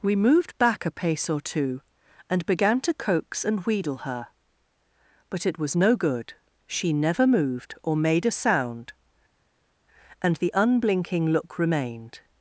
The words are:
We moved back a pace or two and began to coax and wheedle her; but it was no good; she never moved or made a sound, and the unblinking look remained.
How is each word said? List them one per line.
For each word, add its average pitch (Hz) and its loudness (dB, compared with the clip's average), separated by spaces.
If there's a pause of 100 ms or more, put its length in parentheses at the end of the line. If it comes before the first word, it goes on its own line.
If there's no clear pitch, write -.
We 202 2
moved 254 4
back 233 0
a 196 -2
pace - -4
or 156 -2
two 135 -4 (460)
and 180 0
began 208 2
to 330 -2
coax - -4
and 208 -2
wheedle 185 -2
her; 123 -8 (1000)
but - -6
it 185 -2
was 151 -4
no 196 4
good; 135 -4 (320)
she - -4
never 160 2
moved 143 0
or 156 0
made 160 2
a 233 2
sound, 131 -2 (1300)
and 170 2
the - -2
unblinking 196 2
look 165 0
remained. 127 -2 (200)